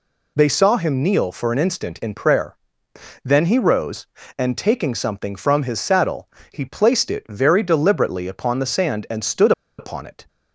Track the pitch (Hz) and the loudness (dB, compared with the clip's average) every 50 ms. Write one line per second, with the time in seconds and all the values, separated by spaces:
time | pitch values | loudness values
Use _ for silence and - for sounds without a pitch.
0 | _ _ _ _ _ _ _ 143 151 147 - - 196 202 233 214 165 165 139 131 | _ _ _ _ _ _ _ 2 2 2 4 2 4 4 4 2 0 -2 0 0
1 | 139 180 208 151 101 90 - - - 117 117 127 165 190 - - - 90 82 - | 0 0 0 0 0 -2 -4 -4 -4 -2 0 0 -2 -2 -2 -4 -8 -8 -8 -6
2 | - 110 104 - - 156 143 110 80 - _ _ _ _ _ _ _ _ _ - | -8 -8 -8 0 2 2 4 4 0 -4 _ _ _ _ _ _ _ _ _ -20
3 | - - - - _ 123 139 147 170 170 220 262 214 175 117 92 78 76 110 - | -20 -20 -20 -14 _ 2 2 4 4 4 2 2 4 2 2 2 0 -4 -8 -10
4 | - _ _ - - - - - 131 127 123 - - 208 254 247 - 139 113 - | -14 _ _ -20 -20 -14 -6 -2 -2 -2 -2 0 0 0 0 2 0 -4 -4 -2
5 | - 117 101 - - 101 98 - - 143 143 151 139 123 117 - - - 190 185 | -4 -4 -4 -4 -6 -8 -8 -2 0 2 2 2 0 -2 -4 -6 0 0 2 2
6 | 151 98 71 60 - _ _ - - _ - - 135 - - - 202 220 269 - | 2 0 -2 -6 -12 _ _ -20 -20 _ -10 -10 -10 -8 -2 2 2 2 4 2
7 | - - 92 - _ - 104 101 131 147 170 208 202 175 170 147 147 185 202 143 | -2 -2 -4 -6 _ -10 -4 0 2 2 4 2 2 0 0 2 2 2 2 2
8 | 120 - 90 90 90 90 95 - - 123 120 131 135 - - - 185 151 113 107 | 0 -2 0 -4 -6 -6 -8 -4 -4 -2 -2 -2 -2 -2 -2 -2 -2 -2 -2 -4
9 | 101 - 113 113 110 - - - 196 233 - _ _ _ _ - - - - 71 | -6 -6 -8 -6 -6 -6 0 2 4 4 4 _ _ _ _ -20 -14 -12 -12 -10
10 | 71 - - - - _ _ _ _ _ | -12 -12 -18 -20 -20 _ _ _ _ _